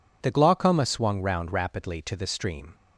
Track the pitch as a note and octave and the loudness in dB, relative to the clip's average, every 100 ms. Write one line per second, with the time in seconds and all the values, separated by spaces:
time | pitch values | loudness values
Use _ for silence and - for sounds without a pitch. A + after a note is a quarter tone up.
0 | _ _ C3 C#3 D3+ F#3 F#3 E3+ B2+ - | _ _ -2 4 4 6 4 2 0 0
1 | A2 G2+ F#2+ F2+ E2+ F#2+ F2 - F#2 E2 | 0 0 -2 -2 -2 -2 -4 -6 -8 -8
2 | - F2+ F#2 - G2 D2+ B1 - _ | -8 -8 -6 -4 -6 -6 -14 -20 _